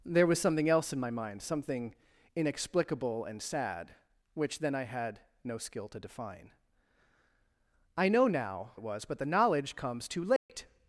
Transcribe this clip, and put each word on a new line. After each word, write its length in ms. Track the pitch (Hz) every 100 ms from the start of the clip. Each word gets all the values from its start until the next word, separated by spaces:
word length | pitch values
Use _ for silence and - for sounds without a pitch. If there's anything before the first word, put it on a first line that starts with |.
There 240 | - 170 175
was 140 | 165
something 260 | 190 156 156
else 260 | 160 -
in 60 | 139
my 120 | 120
mind, 300 | 120 110 101
something 520 | - 151 139 127 117 - _ _ _
inexplicable 880 | 170 151 139 - 180 160 139 127 113
and 160 | 104 107
sad, 540 | - 156 117 87 82 - _ _ _
which 260 | - 147 -
then 140 | 151
I 100 | 135
had 380 | 120 123 117 104 _ _
no 140 | 123 113
skill 300 | - 117 104
to 100 | 104
define. 520 | 95 - 113 87 - _ _ _ _ _ _ _ _ _ _ _ _ _ _ -
I 120 | 190
know 180 | 226 254
now 440 | 160 107 95 110
it 80 | -
was, 220 | 110 104
but 140 | - 143
the 80 | 139
knowledge 500 | 180 233 147 139 -
comes 320 | 131 120 -
too 160 | 175
late! 420 | 180 262 _ - - _